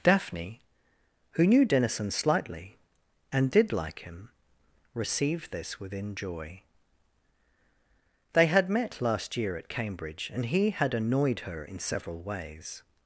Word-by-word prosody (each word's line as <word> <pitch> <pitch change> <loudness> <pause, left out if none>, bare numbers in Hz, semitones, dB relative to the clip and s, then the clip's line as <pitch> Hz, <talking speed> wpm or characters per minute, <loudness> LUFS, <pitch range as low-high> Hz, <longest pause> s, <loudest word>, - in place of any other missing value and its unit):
Daphne, 115 - +2 0.7
who 165 - +4
knew 260 +7 +8
Denison 120 - +2
slightly, 85 0 -1 0.5
and 135 -1 +2
did 220 0 +6
like 80 0 -4
him, 90 +6 -15 0.6
received 155 +3 -1
this - - -7
within 100 +1 -8
joy. 90 -1 -8 1.7
They 165 0 +8
had 190 +3 +4
met 225 - -1
last 110 -6 -1
year 100 -7 -2
at 80 - -11
Cambridge, 90 -9 -6
and 125 -1 -3
he 195 - +3
had 140 - 0
annoyed 125 +1 +1
her 80 -5 -9
in 75 - -12
several 85 0 -5
ways. 85 -5 -9
110 Hz, 130 wpm, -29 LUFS, -, 1.7 s, knew